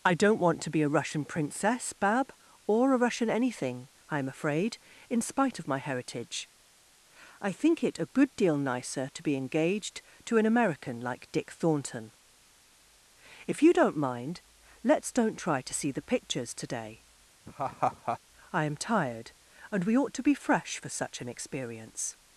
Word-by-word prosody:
"I 185 Hz, -2 st, +6 dB
don't 210 Hz, +5 st, +5 dB
want 170 Hz, -2 st, +3 dB
to 165 Hz, -, -5 dB
be 160 Hz, -, +2 dB
a 150 Hz, -, +3 dB
Russian 150 Hz, 0 st, 0 dB
princess, 195 Hz, -, -1 dB
Bab, 225 Hz, +7 st, +2 dB, 0.3 s
or 245 Hz, +6 st, +5 dB
a -, -, +6 dB
Russian 240 Hz, -1 st, +2 dB
anything, 155 Hz, -, -1 dB, 0.2 s
I 155 Hz, -, -2 dB
am 135 Hz, -1 st, -2 dB
afraid, 160 Hz, -, -1 dB, 0.3 s
in 235 Hz, -, +2 dB
spite 260 Hz, -3 st, 0 dB
of 165 Hz, -, -11 dB
my 135 Hz, -1 st, 0 dB
heritage. 125 Hz, -4 st, -6 dB, 0.9 s
I 200 Hz, -1 st, -1 dB
think 305 Hz, -, +3 dB
it 225 Hz, -, 0 dB
a 165 Hz, -, -1 dB
good 270 Hz, -, +4 dB
deal 180 Hz, -, +4 dB
nicer 135 Hz, 0 st, -2 dB
to 165 Hz, -, -12 dB
be 150 Hz, -3 st, +1 dB
engaged 160 Hz, +9 st, -1 dB, 0.2 s
to 230 Hz, -, +3 dB
an 220 Hz, -, +6 dB
American 180 Hz, -, +2 dB
like 125 Hz, 0 st, -7 dB
Dick 155 Hz, -, -2 dB
Thornton. 130 Hz, -9 st, -2 dB, 1.3 s
If -, -, -3 dB
you 335 Hz, +3 st, +10 dB
don't 320 Hz, -, +5 dB
mind, 135 Hz, +4 st, -3 dB, 0.4 s
let's 305 Hz, +4 st, +4 dB
don't 225 Hz, -4 st, +2 dB
try 150 Hz, -7 st, -1 dB
to -, -, -9 dB
see 145 Hz, -4 st, 0 dB
the 155 Hz, +6 st, -9 dB
pictures 180 Hz, -, -1 dB
today. 110 Hz, -1 st, -9 dB, 1.5 s
I 155 Hz, -, +1 dB
am 150 Hz, 0 st, -3 dB
tired 145 Hz, -, -1 dB, 0.4 s
and 200 Hz, -4 st, 0 dB
we 225 Hz, +3 st, +4 dB
ought 275 Hz, -1 st, +2 dB
to 260 Hz, -, -5 dB
be 290 Hz, +1 st, +6 dB
fresh -, -, 0 dB
for -, -, -11 dB
such -, -, -5 dB
an -, -, -9 dB
experience. 115 Hz, -6 st, -6 dB
165 Hz, 165 wpm, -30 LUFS, -, 1.5 s, you